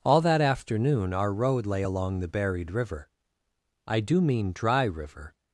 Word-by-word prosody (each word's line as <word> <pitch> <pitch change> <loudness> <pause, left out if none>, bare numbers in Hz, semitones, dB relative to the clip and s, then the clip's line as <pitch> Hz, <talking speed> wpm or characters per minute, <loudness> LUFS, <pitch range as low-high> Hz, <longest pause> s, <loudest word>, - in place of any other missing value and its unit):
All 155 - +7
that 160 -2 +4
afternoon 125 -6 +1
our 100 +2 0
road 120 +2 0
lay 95 -1 -2
along 95 -1 -3
the 90 - -5
buried 90 -2 -3
river. 100 -11 -5 0.8
I 110 +1 0
do 160 - +2
mean 115 - +1
dry 115 +8 +2
river. 80 -9 -8
105 Hz, 165 wpm, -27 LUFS, 95-130 Hz, 0.8 s, All